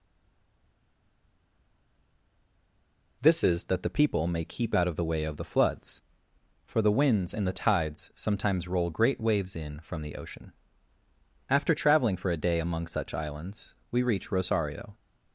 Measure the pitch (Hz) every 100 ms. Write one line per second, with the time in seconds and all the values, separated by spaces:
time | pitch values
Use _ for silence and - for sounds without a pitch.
0 | _ _ _ _ _ _ _ _ _ _
1 | _ _ _ _ _ _ _ _ _ _
2 | _ _ _ _ _ _ _ _ _ _
3 | _ _ 147 160 98 85 - 92 90 -
4 | 147 85 85 85 82 - 117 98 87 82
5 | 82 80 78 73 85 127 104 71 - -
6 | _ _ _ _ _ _ _ 113 104 107
7 | 143 104 87 - 95 - - 95 80 76
8 | - - - 101 104 92 90 90 87 80
9 | 120 - 113 104 92 85 76 76 - 82
10 | 76 - 76 - - _ _ _ _ _
11 | _ _ _ _ - 139 - 160 147 151
12 | 123 92 95 82 87 85 82 85 85 78
13 | - 80 76 73 85 98 - _ _ 123
14 | 123 98 - 92 - 92 76 73 - -
15 | _ _ _